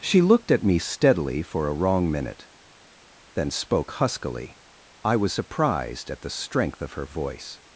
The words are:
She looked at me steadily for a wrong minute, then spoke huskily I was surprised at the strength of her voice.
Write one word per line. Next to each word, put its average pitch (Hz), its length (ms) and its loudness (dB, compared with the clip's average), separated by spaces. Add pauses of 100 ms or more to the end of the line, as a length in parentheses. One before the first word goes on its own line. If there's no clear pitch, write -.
She 180 200 6
looked 220 260 4
at 123 140 4
me 92 160 4
steadily 80 640 2
for 80 240 -4
a 73 60 -2
wrong 90 360 2
minute, 69 380 -6 (840)
then 73 180 -2
spoke - 400 -2
huskily 64 720 -6 (420)
I 117 140 2
was 101 160 0
surprised 82 840 -4
at 67 100 -8
the - 80 -8
strength - 540 -4
of 71 120 -8
her 71 120 -6
voice. 67 540 -8 (160)